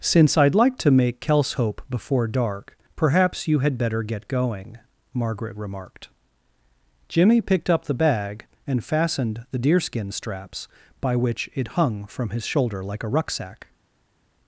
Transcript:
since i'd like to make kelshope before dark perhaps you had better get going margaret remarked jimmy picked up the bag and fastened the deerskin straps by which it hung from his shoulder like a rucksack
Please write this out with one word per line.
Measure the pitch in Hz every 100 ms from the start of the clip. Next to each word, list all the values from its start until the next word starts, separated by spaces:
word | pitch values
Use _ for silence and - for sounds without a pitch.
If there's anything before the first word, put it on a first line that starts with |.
since | - 175 151
i'd | 165 143
like | 175 254 254
to | 151
make | 131 123 120
kelshope | - 151 139 - 113 - -
before | 123 - 131 113
dark | 123 113 101 - _ _
perhaps | - 151 165 180 - -
you | 151
had | 143 123
better | 120 113
get | 110 104 -
going | 131 127 101 98 107 _ _ _
margaret | 127 113 107 110
remarked | 104 101 98 92 - - _ _ _ _ _ _ _ _ _ _
jimmy | 165 190 233
picked | - 185 -
up | 165
the | -
bag | 127 160 113 101 107 - _
and | - 127
fastened | - 156 165 - 117 110 -
the | 127
deerskin | 131 175 - 120 98
straps | - - 95 95 - - _ _ _
by | 131
which | 123 123 117 -
it | - 120
hung | - 143 104
from | 101 - 113
his | 113
shoulder | - 151 123 98
like | 98 104
a | 110
rucksack | 135 - - 92 - - _ _ _ _ _ _ _